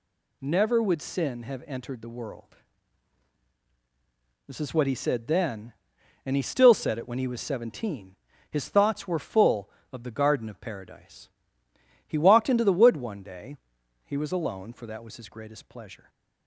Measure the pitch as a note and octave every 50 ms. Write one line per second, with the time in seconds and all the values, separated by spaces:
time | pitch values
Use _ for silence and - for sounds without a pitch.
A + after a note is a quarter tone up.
0 | _ _ _ _ _ _ _ _ C3+ C#3 E3 F3+ G#3+ G#3+ B3 A#3 A3+ G3+ F3 D3+
1 | - - - F#3+ E3+ C#3 B2 A#2+ A#2 A2+ C#3 B2+ - - C#3 B2+ - - C3 A#2
2 | A2+ A#2 A#2 B2 A#2 G#2+ F2+ - - _ _ _ _ _ _ _ _ _ _ _
3 | _ _ _ _ _ _ _ _ _ _ _ _ _ _ _ _ _ _ _ _
4 | _ _ _ _ _ _ _ _ _ - C3 - D3+ C#3 - D#3+ C#3+ C3+ C3 -
5 | - D#3 C3 A#2 A2+ A#2+ D#3 F3+ F#3 C#3+ A2+ G#2+ G#2+ A#2+ _ _ _ _ _ _
6 | _ _ _ _ _ C3+ C3 C#3 C3+ - - - B3+ B3 A3 - - C3 A2 A2+
7 | - - A#2+ C3 C3 B2 B2 A#2 - - C#3+ A#2+ A#2 A2+ - - - A3 D#3 A2
8 | F#2+ F#2+ F#2+ _ _ _ _ _ _ _ - D3+ - - _ G3+ G3+ G#3+ G3+ -
9 | - - F3 D3+ - - - A3 G#3 D3+ A#2 G#2 F#2+ _ _ _ _ _ - A#2+
10 | A#2+ B2 A2+ C#3 C#3+ D3 D3 B2+ A2+ G#2+ G2 _ - A#2 G#2 G2 F#2+ F2+ E2 E2+
11 | F2 _ - - - _ _ _ _ _ _ _ _ _ _ _ _ _ _ _
12 | _ _ - D3+ D3+ F#3 G#3+ A3+ A3+ - B3+ A#3 A#3 G3+ F3+ F3 A3 B3 G3 D3
13 | B2 A2+ G2+ G2+ F#2+ G2+ F#2 F2+ F#2+ B2 D3 _ _ _ _ _ _ _ _ _
14 | _ _ C#3+ C#3 D3+ C#3+ F3+ F3+ E3 B2+ G2 F#2+ F#2+ A2 A#2+ - A#2+ G#2+ G#2+ A2
15 | A#2 A2+ - - A2 - - A2 A2 G#2+ A2 - - _ - B2 A2+ F#2+ - -
16 | _ _ _ _ _ _ _ _ _